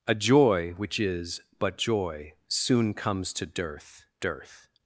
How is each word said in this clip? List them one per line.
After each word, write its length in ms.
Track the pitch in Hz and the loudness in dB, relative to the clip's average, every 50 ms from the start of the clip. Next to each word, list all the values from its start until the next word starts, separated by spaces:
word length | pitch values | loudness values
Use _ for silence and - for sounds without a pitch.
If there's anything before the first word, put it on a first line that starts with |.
| _ | _
A 80 | - 113 | -2 -2
joy 580 | 107 101 110 131 147 143 117 98 87 85 87 87 | 0 4 6 6 8 8 6 4 2 0 -4 -6
which 220 | 90 104 - - - | -6 -6 -6 -2 -2
is 420 | 107 95 90 87 85 85 - - _ _ _ _ | 0 0 -2 -4 -6 -8 -10 -14 _ _ _ _
but 180 | 104 95 92 | -2 -2 -2
joy 560 | - - 117 113 104 95 85 78 76 76 80 - _ _ | -2 -2 0 0 0 0 -4 -6 -10 -12 -16 -18 _ _
soon 480 | _ - - - - 127 120 113 107 101 | _ -6 -4 2 2 4 4 4 2 0
comes 360 | - - 110 98 95 92 - - | -2 -2 -2 -2 -2 -4 -6 -6
to 120 | - 95 | -8 -10
dearth 600 | 82 _ - 90 80 73 71 - - - - - _ _ _ | -6 _ -6 -6 -6 -8 -12 -16 -20 -20 -20 -20 _ _ _
dearth. 480 | - 92 76 65 - - - - - _ _ _ _ | -4 -4 -4 -6 -12 -20 -20 -20 -20 _ _ _ _